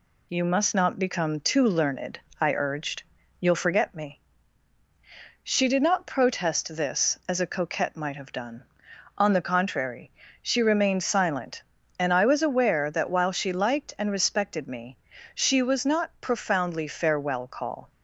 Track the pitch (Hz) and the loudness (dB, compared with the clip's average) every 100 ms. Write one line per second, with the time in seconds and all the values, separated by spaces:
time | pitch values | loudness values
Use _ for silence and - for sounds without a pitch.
0 | _ _ _ 175 175 180 208 202 180 - | _ _ _ -2 2 2 2 2 2 0
1 | 185 - 156 151 - 277 247 170 147 131 | -4 -2 -2 -2 0 2 4 4 0 -2
2 | 123 - _ - 151 - 143 143 - - | -8 -12 _ -2 0 0 -2 -4 -6 -10
3 | - _ _ _ 180 170 175 185 - 160 | -14 _ _ _ 0 2 2 0 0 -6
4 | 147 - _ _ _ _ _ _ _ _ | -12 -14 _ _ _ _ _ _ _ _
5 | - - - _ - - 262 269 302 359 | -20 -20 -20 _ -6 0 2 4 4 2
6 | - - 254 - 175 151 - 156 143 - | -2 2 2 2 -2 -2 -6 -4 -4 0
7 | - - - 180 175 - 170 - 175 - | -2 -2 -4 -4 -2 -2 -4 -2 -4 -2
8 | 151 143 135 131 120 117 - _ - - | -6 -6 -10 -10 -8 -12 -18 _ -20 -20
9 | - - 208 190 170 180 196 147 131 120 | -20 0 4 4 2 0 2 -2 -4 -8
10 | - _ - - - 240 220 208 202 190 | -16 _ -20 -14 -4 2 4 4 2 2
11 | - 196 180 139 117 - _ _ _ - | 0 2 2 -2 -6 -14 _ _ _ -2
12 | 180 180 214 285 311 254 240 156 147 156 | 2 4 4 4 2 2 2 2 0 -2
13 | - 180 180 185 196 180 208 285 - - | 0 2 0 0 -4 0 0 0 -4 -6
14 | 208 196 - 208 202 160 139 123 120 131 | -4 0 0 -2 -2 -6 -8 -10 -12 -18
15 | _ - - - - 269 247 262 269 311 | _ -20 -16 -4 0 2 2 0 2 0
16 | 339 _ - 240 - 196 180 160 151 - | -2 _ -4 -4 0 0 0 -2 -6 -2
17 | 165 151 143 127 127 - 120 - 139 _ | 0 0 -2 -4 -6 -8 -6 -6 -14 _